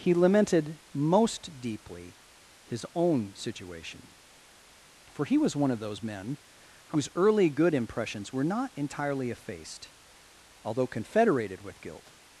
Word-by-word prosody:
He 175 -1 +4
lamented 175 -4 +4
most 160 - +2
deeply 90 -7 -10 0.5
his 120 -2 -8
own 145 - +1
situation, 90 -9 -11 1.1
for 145 - -3
he 275 - +3
was 285 - +2
one 145 -1 +2
of 125 - -1
those 105 -2 -8
men, 110 +5 -8 0.5
whose 150 -4 -1
early 195 -2 +5
good 155 +3 +3
impressions 110 -3 -4
were 130 +1 -1
not 245 - -1
entirely 140 -2 -3
effaced, 85 -7 -12 0.7
although 125 +4 -1
confederated 115 - +1
with 95 -4 -16
guilt. - - -16
135 Hz, 125 wpm, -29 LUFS, 105-170 Hz, 1.1 s, early